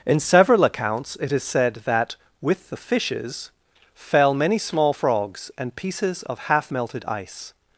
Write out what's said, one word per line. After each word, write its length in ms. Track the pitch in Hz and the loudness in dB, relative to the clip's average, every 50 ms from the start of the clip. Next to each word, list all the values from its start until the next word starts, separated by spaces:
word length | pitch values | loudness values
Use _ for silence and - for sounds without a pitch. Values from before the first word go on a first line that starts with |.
| _ | _
In 140 | - 143 156 | 0 0 0
several 440 | - - - 180 190 269 247 202 160 | 2 6 6 6 8 8 6 4 4
accounts, 540 | 117 - - 123 107 110 120 139 - - - | 2 2 -2 -4 -2 -2 -4 -6 -10 -10 -8
it 120 | 160 131 | -4 -2
is 120 | 143 131 - | -2 -4 -4
said 380 | - - 143 127 123 107 113 - | -2 0 0 0 0 -2 -4 -4
that, 300 | 131 117 113 120 - - _ _ _ _ _ | -2 0 0 0 -2 -6 _ _ _ _ _
with 280 | - 151 185 - - _ | -2 -2 -2 -2 -4 _
the 80 | - | -14
fishes, 720 | - - - 240 233 - - 123 113 117 120 - - - - _ _ _ _ _ _ _ _ _ | -14 -4 -4 -2 -2 -2 -4 -6 -6 -8 -10 -12 -14 -16 -18 _ _ _ _ _ _ _ _ _
fell 400 | _ - - - 147 143 139 139 | _ -4 4 6 6 6 6 4
many 240 | 139 147 175 220 | 2 2 0 0
small 360 | 214 - - - 160 151 147 | -2 -2 -4 0 2 2 2
frogs 600 | 143 - - 139 117 104 101 104 95 - - - - - | 2 2 0 0 2 0 -2 -4 -8 -16 -18 -18 -10 -8
and 160 | 131 123 _ | -8 -8 _
"pieces 480 | - - 190 - - 214 185 180 - - | -8 -8 -8 -6 -4 -4 -4 -4 -6 -8
of 160 | - 123 - | -10 -10 -10
half 340 | - - 156 151 139 - | 0 0 0 0 0 -2
melted 340 | 143 127 120 113 - 120 - | -4 -4 -4 -4 -6 -10 -6
ice." 480 | - 110 104 92 - - - - - _ _ _ _ _ | -6 -8 -8 -8 -12 -16 -18 -18 -20 _ _ _ _ _